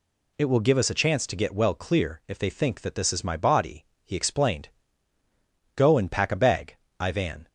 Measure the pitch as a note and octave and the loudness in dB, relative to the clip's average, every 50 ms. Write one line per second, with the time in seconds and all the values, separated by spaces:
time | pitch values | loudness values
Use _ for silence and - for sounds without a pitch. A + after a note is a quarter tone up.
0 | _ _ _ _ _ _ _ - D3 C3 C3 A#2 G2+ B2+ C3+ C3 A2+ - F#2+ - | _ _ _ _ _ _ _ -4 0 2 2 2 4 4 4 4 2 0 -2 0
1 | - D#3 D#3+ B2 - - - F2+ G#2 - G2 G2 A2+ G#2 F2 _ - - E3+ E3 | 0 0 0 0 -4 -6 -4 -4 -4 -2 0 0 0 0 0 _ -4 0 0 0
2 | F2+ D2 D#2+ - _ - G2 - - F#2+ - - D#3 C3+ G2+ - - F#2 - - | 0 -2 -4 -12 _ -12 -6 -4 -4 -4 -2 -2 -2 -2 -2 -4 -8 -8 -6 -4
3 | F#2 - F#2 F2 - F2+ E2 D#2 F#2+ B2 D3+ B2 F2 C2+ - D2+ _ _ _ _ | -4 -2 -4 -4 -4 -4 -4 0 2 2 2 2 0 -4 -12 -18 _ _ _ _
4 | _ _ G2+ E2+ - - - C#3 C#3+ B2 E2+ D2 - - _ _ _ _ _ _ | _ _ -8 -6 -6 -4 -2 0 0 0 0 -4 -10 -18 _ _ _ _ _ _
5 | _ _ _ _ _ _ _ _ _ _ _ _ _ _ _ - C3+ D3+ D#3+ B2 | _ _ _ _ _ _ _ _ _ _ _ _ _ _ _ 4 6 6 6 4
6 | G2 E2+ - - G2+ - G2+ F#2+ B2 B2+ F#2+ - - - - _ _ _ _ _ | 2 0 0 -2 0 0 0 2 2 2 2 2 -4 -14 -20 _ _ _ _ _
7 | F#2 F#2 E2+ G2+ F#2+ E2 C#2+ C#2+ D2 _ | -6 -4 -2 -4 -6 -6 -8 -12 -16 _